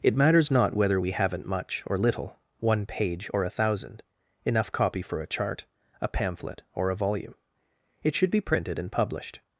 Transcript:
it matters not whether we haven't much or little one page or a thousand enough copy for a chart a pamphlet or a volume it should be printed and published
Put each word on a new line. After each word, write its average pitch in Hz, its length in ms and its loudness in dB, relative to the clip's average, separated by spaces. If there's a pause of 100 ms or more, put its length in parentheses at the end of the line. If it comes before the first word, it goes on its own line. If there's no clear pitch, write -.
it 120 120 4
matters 156 340 6
not 123 260 4
whether 98 240 4
we 92 140 0
haven't 92 340 -2
much - 400 -6
or 98 120 -2
little 98 420 0 (220)
one 107 240 2
page 90 480 -4
or 98 120 0
a 90 60 -2
thousand 107 520 -2 (420)
enough 117 260 0
copy 95 320 0
for 80 200 -6
a 76 40 -8
chart 101 380 -6 (380)
a - 60 -2
pamphlet - 540 -4 (120)
or 95 160 0
a 95 60 0
volume 101 380 -4 (720)
it 151 100 0
should 180 160 2
be 214 100 2
printed 90 380 -2
and 90 140 -6
published - 480 -4 (200)